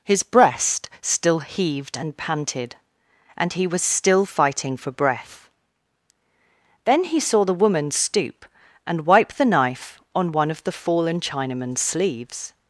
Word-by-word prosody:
His 200 -2 +2
breast 250 +2 +4
still 170 -2 +2
heaved 145 -3 -5
and 155 -3 -8
panted 145 -6 -5 0.6
and 175 - -1
he 185 +1 -1
was 180 0 -2
still 190 0 +4
fighting 140 -7 -1
for 140 +3 -9
breath 140 +2 -3 1.4
then 360 - +5
he 330 -3 -1
saw 225 -7 +3
the 190 -1 0
woman 175 -7 +1
stoop - - -1 0.4
and 165 -3 -4
wipe 195 +5 +6
the 285 - +1
knife 130 - 0 0.2
on 185 -2 0
one 155 -1 +1
of 160 -1 -7
the 185 - -3
fallen 170 -1 -1
Chinaman's 130 -5 -4
sleeves. 160 -9 -3
165 Hz, 140 wpm, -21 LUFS, 140-190 Hz, 1.4 s, wipe